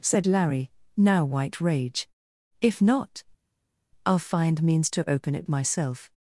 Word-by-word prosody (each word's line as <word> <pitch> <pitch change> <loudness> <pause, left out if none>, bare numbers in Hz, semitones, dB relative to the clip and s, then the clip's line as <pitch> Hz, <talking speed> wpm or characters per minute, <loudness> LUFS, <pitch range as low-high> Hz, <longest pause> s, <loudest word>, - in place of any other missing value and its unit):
said 200 -4 +2
Larry, 155 -9 +1 0.3
now 200 -5 +5
white 135 +1 -3
rage. 140 -7 -1 0.5
"If 225 -3 +1
not, 250 +7 +2 0.8
I'll 185 - +3
find 165 -2 -1
means 160 -1 +3
to 170 - -3
open 140 0 -1
it - - -8
myself." 135 -2 -2
165 Hz, 135 wpm, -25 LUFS, 140-190 Hz, 0.8 s, now